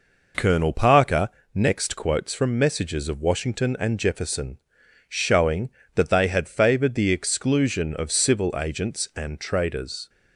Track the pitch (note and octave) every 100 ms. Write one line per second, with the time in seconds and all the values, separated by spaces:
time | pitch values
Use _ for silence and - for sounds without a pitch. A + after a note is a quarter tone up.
0 | _ _ _ - G2+ E2+ D#2+ - A#2 C#3+
1 | - D#2+ G2 _ _ F#2+ A#2 - - -
2 | - D2+ - - C3 A#2+ C#3+ - E2 D#2
3 | D2 C#2+ D#2+ F2 B2+ A2 B2+ B2+ A2 A2+
4 | G2 - - - C2 C2+ _ _ _ _
5 | _ - - F#2 D#2+ E2 B2 _ _ -
6 | E2+ F#2 F#2+ F#2 E2 - A2+ B2+ C#3 B2
7 | G2 F2+ - - C3 C#3+ C3+ - D#2+ D2+
8 | D#2+ - - A2+ F#2 - D#2+ D2+ G2 -
9 | - - D2+ D2+ - F#2+ F2 C2 C2 -
10 | - _ _